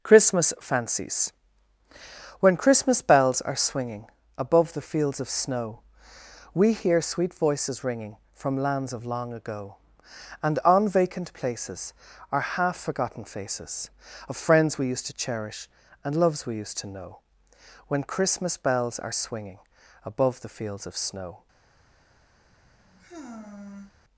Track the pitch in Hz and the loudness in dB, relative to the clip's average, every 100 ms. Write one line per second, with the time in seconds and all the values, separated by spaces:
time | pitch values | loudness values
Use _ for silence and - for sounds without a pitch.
0 | - 220 208 185 - - - 131 117 - | 10 10 10 2 0 -2 -2 -2 -2 -6
1 | 90 - - _ _ _ _ _ _ - | -6 -6 -6 _ _ _ _ _ _ -20
2 | - - - - 190 180 269 262 - 247 | -20 -20 -20 4 4 6 6 6 4 0
3 | - 143 131 127 - 135 - 139 123 104 | 6 6 6 2 -4 -2 -2 -2 -6 -10
4 | 113 _ _ - 131 170 160 147 - 156 | -14 _ _ -8 4 4 4 -4 -4 -2
5 | 147 135 127 - - 127 113 107 _ _ | -2 -2 -6 -6 -4 -4 -6 -10 _ _
6 | - - - - - 160 214 214 185 170 | -20 -20 -20 -20 -8 2 4 4 2 2
7 | - - 175 - 156 143 - 123 131 117 | 0 -2 -4 0 0 0 -4 -4 -6 -6
8 | 107 107 _ _ 139 135 139 139 131 123 | -10 -14 _ _ -4 -2 -2 -2 -4 -8
9 | 120 120 120 117 - 104 98 - _ _ | -6 -6 -6 -10 -10 -10 -10 -18 _ _
10 | - - - - 156 147 170 190 214 185 | -20 -20 -20 -4 -2 4 6 6 6 2
11 | 180 - 175 - 131 117 - 90 - _ | 2 -2 -12 -6 -6 -6 -10 -10 -12 _
12 | - - - 139 - - 180 175 - 143 | -20 -20 -4 -4 -2 -2 -2 -2 -8 -4
13 | 120 - 107 107 98 - 82 - - _ | -4 -6 -12 -12 -10 -10 -10 -12 -14 _
14 | - - - - - 160 156 - 131 123 | -20 -20 -12 -6 6 6 6 0 -4 -4
15 | - - - 113 107 - - _ _ - | -8 -8 -6 -6 -6 -12 -18 _ _ -10
16 | 143 151 170 147 - 110 104 - 104 98 | -4 2 2 2 -6 -6 -8 -10 -10 -12
17 | 90 92 _ _ _ _ - - _ 143 | -14 -16 _ _ _ _ -20 -20 _ -4
18 | 139 - 190 - 180 - 143 127 120 - | -2 -2 -2 0 -4 -2 0 0 -2 -6
19 | 113 - - 113 104 92 _ _ - - | -8 -8 -6 -8 -10 -16 _ _ -20 -16
20 | 110 104 131 120 - - 107 101 92 - | -12 0 0 0 -16 -8 -8 -6 -10 -8
21 | - 95 90 85 _ _ _ _ _ _ | -8 -8 -12 -14 _ _ _ _ _ _
22 | _ _ _ _ _ _ _ _ _ _ | _ _ _ _ _ _ _ _ _ _
23 | - 339 254 226 208 202 202 202 202 _ | -20 -18 -16 -16 -16 -16 -16 -16 -18 _
24 | _ | _